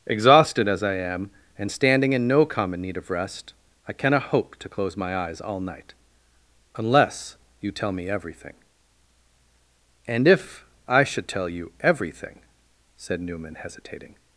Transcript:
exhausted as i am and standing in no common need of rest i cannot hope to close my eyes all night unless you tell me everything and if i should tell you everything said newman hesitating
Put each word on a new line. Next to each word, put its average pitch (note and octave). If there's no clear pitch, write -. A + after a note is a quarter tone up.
exhausted A#2
as F#2+
i G2
am F2+
and G2+
standing C3+
in B2
no C#3+
common F#2
need F2+
of F2
rest -
i -
cannot C#3
hope -
to -
close F#2+
my F#2+
eyes E2+
all G2
night -
unless A#2
you G2+
tell G#2
me F#2
everything F2
and A#2+
if -
i C3
should A#2
tell F#2
you E2+
everything A#2
said F2+
newman E2
hesitating -